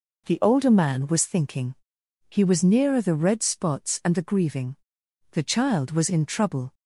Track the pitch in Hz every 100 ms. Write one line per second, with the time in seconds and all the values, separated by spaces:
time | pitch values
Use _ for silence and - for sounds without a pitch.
0 | _ _ - 170 202 269 262 208 151 131
1 | 139 160 - 185 143 139 127 - _ _
2 | _ _ _ - 185 175 180 226 277 262
3 | 185 156 170 220 - - 175 139 - -
4 | 180 175 165 202 160 135 127 139 _ _
5 | _ _ _ 170 143 226 269 190 131 156
6 | 160 165 151 - 208 139 127 _